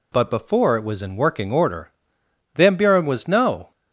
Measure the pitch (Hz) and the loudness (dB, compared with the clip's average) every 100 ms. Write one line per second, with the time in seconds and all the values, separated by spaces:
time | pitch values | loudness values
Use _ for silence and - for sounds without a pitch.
0 | _ 127 113 113 - 220 208 113 107 104 | _ -2 0 -4 -2 0 2 0 -2 -6
1 | 95 98 151 - 98 135 160 85 73 _ | -8 -2 -2 -2 -2 0 0 -4 -14 _
2 | _ _ _ _ _ - 190 180 202 190 | _ _ _ _ _ 2 2 4 2 2
3 | 151 127 - 208 233 92 - _ _ | 0 -4 -2 0 0 -4 -12 _ _